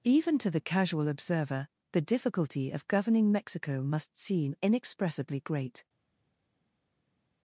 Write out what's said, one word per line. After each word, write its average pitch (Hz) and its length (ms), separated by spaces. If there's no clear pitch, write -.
Even 294 360
to 208 100
the 156 120
casual 170 460
observer 143 600
the 175 100
difficulty 151 720
of - 160
governing 208 460
Mexico 147 500
must 147 340
seem 151 440
inexpressibly 170 800
great. 139 420